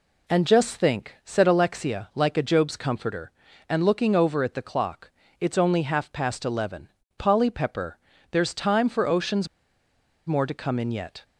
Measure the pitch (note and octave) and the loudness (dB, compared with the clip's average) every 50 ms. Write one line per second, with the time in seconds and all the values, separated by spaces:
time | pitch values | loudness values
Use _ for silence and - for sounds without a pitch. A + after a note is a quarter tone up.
0 | _ _ _ _ _ _ F3 F3 F3 D#3 A3 A#3 A#3+ - - - - D3+ A#2+ G2+ | _ _ _ _ _ _ 0 0 4 6 4 4 4 2 -4 0 0 0 0 0
1 | - - - _ _ - - G3 F#3+ F3+ F3 F3 F3 F3 - - - D3 A2 G2 | -6 -12 -20 _ _ -4 2 2 4 4 6 4 2 0 -2 -6 -6 -4 -4 -6
2 | G#2+ _ _ C3+ D3+ D3+ - D#3 C3+ - E3+ D#3+ D#3 D3+ - - - C#3 A#2+ - | -8 _ _ -2 -2 0 0 -2 0 2 2 2 2 2 -4 -6 -4 -4 -4 -2
3 | - A#2 G2+ E2+ D#2+ - _ _ _ _ - - _ _ D#3+ D#3+ E3+ G3 G#3 - | -4 -6 -6 -6 -14 -14 _ _ _ _ -20 -20 _ _ -2 2 2 2 2 2
4 | A#3+ A3 G3+ F3 E3+ D#3+ D3 D3 C3 B2 _ - - - - C#3 A2 F#2 E2+ _ | 0 2 4 4 2 2 2 -2 -2 -2 _ -8 -12 -4 -4 -2 -2 -2 -6 _
5 | - - _ _ _ _ _ _ F3 E3+ - F#3+ F3 F3+ F3 E3+ D#3 C3 D#3 D3+ | -20 -20 _ _ _ _ _ _ -6 -2 2 2 2 4 2 0 0 0 -2 -4
6 | C#3 _ - C#3+ C3+ B2+ - - - B2+ A#2 A#2 G#2+ G2+ F#2+ D#2 D#2 _ _ _ | -4 _ -6 -4 -4 -4 -4 -4 -6 -4 -4 -4 -4 -6 -8 -12 -16 _ _ _
7 | _ _ _ _ - G3+ G3+ A3 A#3+ A#3+ - - C#3+ A#2+ - - F2+ E2 - _ | _ _ _ _ 2 2 4 4 2 0 0 -2 -6 -4 -4 -6 -8 -8 -10 _
8 | _ _ _ _ _ _ - E3+ E3+ - - - - G3+ G3+ A3 A#3+ A#3 - A#3 | _ _ _ _ _ _ -2 -2 -2 -2 -6 -4 -2 0 2 2 0 0 0 0
9 | F#3+ C#3 E3+ F3+ F3 - G#3 G3+ F#3 - _ _ _ _ _ _ _ _ _ _ | 0 2 0 0 0 -2 -2 -2 -2 -4 _ _ _ _ _ _ _ _ _ _
10 | _ _ _ _ _ E3 D#3 C#3 C3+ C3 C#3+ - - C#3 B2 A#2+ A#2 A#2 A#2 G#2 | _ _ _ _ _ -2 -2 0 0 -2 -4 -6 -4 -4 -2 -2 -2 -4 -4 -6
11 | F2+ E2+ _ - _ _ _ | -8 -10 _ -20 _ _ _